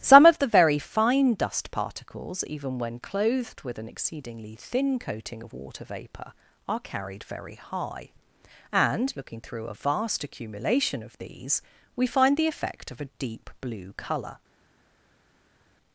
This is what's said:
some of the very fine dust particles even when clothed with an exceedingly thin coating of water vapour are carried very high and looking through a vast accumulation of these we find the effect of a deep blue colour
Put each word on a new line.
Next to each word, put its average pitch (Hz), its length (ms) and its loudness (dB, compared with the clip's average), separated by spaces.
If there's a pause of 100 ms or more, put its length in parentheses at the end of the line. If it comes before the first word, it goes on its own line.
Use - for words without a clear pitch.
some 294 220 12
of 330 140 10
the 277 80 2
very 165 320 6
fine 247 560 2
dust - 340 -4
particles 127 800 -8
even 139 320 -6
when 117 180 -6
clothed 233 640 -2
with 123 160 -6
an 110 100 -8
exceedingly 113 680 -10
thin 269 420 -2
coating 113 440 -8
of - 120 -14
water 131 320 -12
vapour - 500 -12 (340)
are 226 100 -2
carried 98 460 -8
very 92 320 -10
high - 540 -8 (600)
and 175 440 2
looking 117 240 -10
through 113 260 -8
a - 80 -8
vast 170 480 -2
accumulation 123 800 -2
of 110 160 -16
these - 440 -6 (340)
we 247 100 2
find 269 300 4
the 311 100 2
effect - 460 -6
of 120 80 -14
a 139 100 -8
deep 117 400 -8 (100)
blue 104 340 -8
colour - 440 -6 (1600)